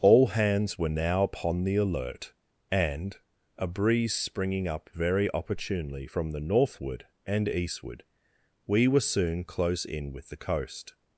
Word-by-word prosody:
All 125 +7 +10
hands 105 -3 +1
were 80 -2 0
now 85 +4 +1
upon 90 -2 0
the 95 +1 0
alert, 95 -11 -2 0.4
and, 90 0 0 0.4
a 95 - -3
breeze 110 +5 +2
springing 95 -2 -1
up 80 -1 -6
very 90 +4 +1
opportunely 70 -7 -4
from 80 +3 -4
the 75 -1 -5
northward 65 -4 0 0.2
and 105 +1 0
eastward, 85 -8 -4 0.6
we 110 +5 +4
were 140 +2 +6
soon 90 -6 +1
close 90 0 -1
in 70 -3 -7
with 70 - -14
the - - -11
coast. - - -5
90 Hz, 145 wpm, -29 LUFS, 80-100 Hz, 0.6 s, All